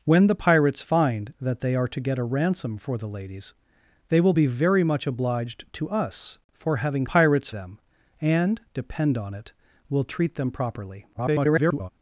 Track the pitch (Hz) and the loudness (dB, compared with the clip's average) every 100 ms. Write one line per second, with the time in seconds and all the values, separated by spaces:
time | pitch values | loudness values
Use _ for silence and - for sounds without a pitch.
0 | - 165 202 202 - 160 143 135 - 165 | 6 6 6 4 4 4 4 -2 0 2
1 | 147 110 107 - 127 120 127 127 127 - | 2 0 -8 -6 -6 -2 -2 -2 -2 -4
2 | 131 127 120 135 170 185 123 107 - 120 | -4 -4 -2 0 0 -2 -6 -8 -6 -6
3 | 107 101 98 95 - _ _ _ _ _ | -6 -10 -10 -12 -14 _ _ _ _ _
4 | _ 165 180 165 143 120 165 196 165 147 | _ 2 4 4 2 2 2 2 2 0
5 | 143 120 123 120 120 - - - 156 214 | -4 -4 -2 -2 -6 -12 -18 -10 -4 -2
6 | 127 - - - _ _ 160 139 147 139 | -4 -8 -14 -16 _ _ -4 -2 -2 -2
7 | 127 175 160 143 - 104 92 104 _ _ | 2 4 6 4 0 -12 -12 -18 _ _
8 | _ _ 151 160 180 220 _ - - - | _ _ 0 2 2 -2 _ -10 -8 -2
9 | 151 117 101 101 - _ _ _ _ 139 | 0 0 -4 -12 -14 _ _ _ _ -2
10 | 123 - 170 - 131 - 123 - 98 98 | -2 -2 -2 -2 -6 -4 -6 -6 -12 -14
11 | - - 127 151 139 156 160 147 92 _ | -16 -6 0 2 2 4 2 0 -8 _